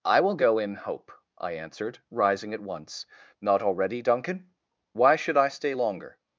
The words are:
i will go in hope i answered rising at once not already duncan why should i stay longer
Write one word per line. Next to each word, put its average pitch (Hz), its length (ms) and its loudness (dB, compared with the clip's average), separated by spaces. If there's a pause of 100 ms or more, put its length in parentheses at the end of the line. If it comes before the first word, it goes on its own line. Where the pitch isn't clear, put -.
i 101 140 4
will 196 140 2
go 123 240 4
in 101 200 -2
hope - 340 -10 (260)
i 90 140 -6
answered 82 480 -8 (100)
rising 104 460 0
at 104 60 -10
once 87 440 -12 (340)
not 101 220 2
already 98 400 0
duncan 127 480 -2 (440)
why 135 220 6
should 160 220 -2
i 139 100 4
stay 139 280 -4
longer 101 440 -4 (200)